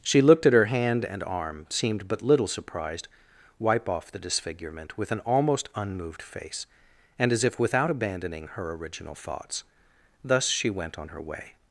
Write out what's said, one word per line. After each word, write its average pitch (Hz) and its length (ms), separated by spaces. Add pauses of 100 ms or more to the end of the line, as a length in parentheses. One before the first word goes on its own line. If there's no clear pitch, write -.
She - 180
looked 160 240
at 135 80
her 113 120
hand 120 420
and 95 180
arm, 80 460
seemed 107 380
but 104 140
little 127 260
surprised, 82 600 (520)
wipe 110 300
off 85 220
the - 80
disfigurement 80 760
with 104 140
an 107 100
almost 139 540
unmoved 92 460
face, - 440 (520)
and 123 140
as 117 120
if 123 160
without 131 320
abandoning 90 640
her 82 200
original 80 420
thoughts. - 480 (600)
Thus 127 240
she - 220
went 87 300
on 76 100
her 76 120
way. 76 320 (180)